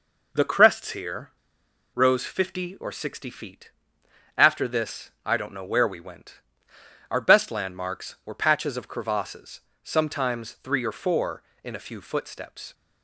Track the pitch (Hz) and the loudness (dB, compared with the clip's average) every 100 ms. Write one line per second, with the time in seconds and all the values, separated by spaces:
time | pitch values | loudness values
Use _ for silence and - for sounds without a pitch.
0 | _ _ _ - 139 - 214 - - 101 | _ _ _ -2 0 8 6 6 -8 -8
1 | 87 95 139 _ _ _ _ _ _ - | -6 -8 -10 _ _ _ _ _ _ 4
2 | 131 127 - - 180 - 180 190 104 - | 4 4 -2 -2 -2 -2 -8 -6 -8 -6
3 | 143 - 127 - 101 92 - _ _ _ | -8 -6 -12 -10 -14 -14 -20 _ _ _
4 | _ _ _ - 147 - 127 117 107 - | _ _ _ 4 4 4 -2 -2 -4 -8
5 | - _ - 113 98 98 95 117 117 87 | -16 _ -2 -2 -2 -8 0 2 2 -2
6 | 87 85 - - _ _ _ - - - | -12 -16 -20 -20 _ _ _ -20 -20 -20
7 | - 127 117 208 - 110 95 92 92 92 | -4 0 6 6 6 -4 -4 -4 -6 -6
8 | - - - 107 156 151 151 120 - - | -12 -12 -12 -2 2 2 0 -4 -6 -6
9 | 110 107 98 - - - _ _ - 160 | -2 -2 -2 -12 -16 -20 _ _ -2 0
10 | 156 - 127 120 113 - 131 135 120 - | 0 -2 -2 -2 -8 -14 -4 -2 -2 -2
11 | 185 165 92 80 _ _ 123 107 - 110 | 0 2 0 -4 _ _ -10 -10 -10 -12
12 | - 147 - - - - - - _ _ | -4 -6 -6 -12 -14 -14 -18 -18 _ _